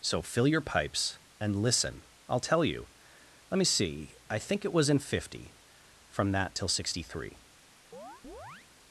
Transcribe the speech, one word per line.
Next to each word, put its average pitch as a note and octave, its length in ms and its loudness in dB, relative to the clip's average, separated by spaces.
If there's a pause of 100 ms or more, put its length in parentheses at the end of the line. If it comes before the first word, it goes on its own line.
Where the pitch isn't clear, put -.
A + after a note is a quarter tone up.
So E2+ 200 0
fill A#2+ 240 2
your D#3+ 140 4
pipes - 580 0 (200)
and G#2 160 0
listen, G#2 460 2 (260)
I'll B2+ 120 0
tell D#3+ 260 2
you B1 220 -2 (640)
let F#2+ 80 2
me F2+ 60 4
see D2+ 500 0 (140)
I G#2+ 100 -2
think G3+ 260 -4
it - 80 -4
was D#3 160 4
in D3 80 6
fifty, - 560 -4 (560)
From G2+ 220 2
that F#2+ 240 0
till F#2 160 -2
sixty - 320 -2
three. - 380 -10 (1500)